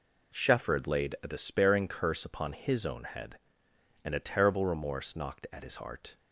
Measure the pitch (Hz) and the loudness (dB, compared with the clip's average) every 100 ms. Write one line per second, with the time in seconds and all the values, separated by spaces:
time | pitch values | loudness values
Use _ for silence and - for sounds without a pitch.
0 | _ _ _ - - 123 - 73 73 73 | _ _ _ 0 4 4 4 0 2 0
1 | 71 - - 73 - - 98 101 95 - | 0 -4 -6 -4 0 4 6 6 2 -2
2 | 85 80 - - 73 - - 123 78 62 | 0 0 -6 -6 -6 -4 -2 0 -2 -6
3 | 58 - - - _ _ _ _ _ _ | -10 -10 -10 -14 _ _ _ _ _ _
4 | - 73 - - 101 98 95 80 73 69 | -4 -4 -2 4 4 4 0 0 -2 -4
5 | - 82 69 - - - - - - - | -6 -6 -6 -8 -14 -12 -12 -10 -10 -10
6 | - - _ | -14 -20 _